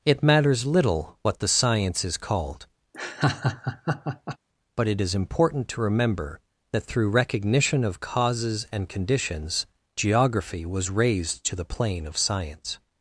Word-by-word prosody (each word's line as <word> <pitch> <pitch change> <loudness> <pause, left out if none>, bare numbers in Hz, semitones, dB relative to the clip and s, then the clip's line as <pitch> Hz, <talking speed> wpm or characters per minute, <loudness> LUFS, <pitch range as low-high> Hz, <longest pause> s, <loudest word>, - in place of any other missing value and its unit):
It 145 -2 +3
matters 145 -4 +6
little 140 - +1
what - - -1
the - - -1
science 105 -7 +3
is 90 -3 -2
called, - - -5 2.1
but 120 -2 +1
it 105 -1 0
is 95 -2 0
important 130 - +1
to 115 - -5
remember 105 -8 0 0.3
that - - -2
through 110 -4 0
recognition 125 +3 +3
of 100 -4 -3
causes 115 -2 -1
and 95 -4 -5
conditions 90 - -1 0.3
geography 105 -6 +1
was 95 +1 -3
raised 100 -5 0
to - - 0
the - - -6
plane 90 -10 -4
of 75 - -11
science. 85 -7 -1
110 Hz, 135 wpm, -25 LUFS, 95-125 Hz, 2.1 s, matters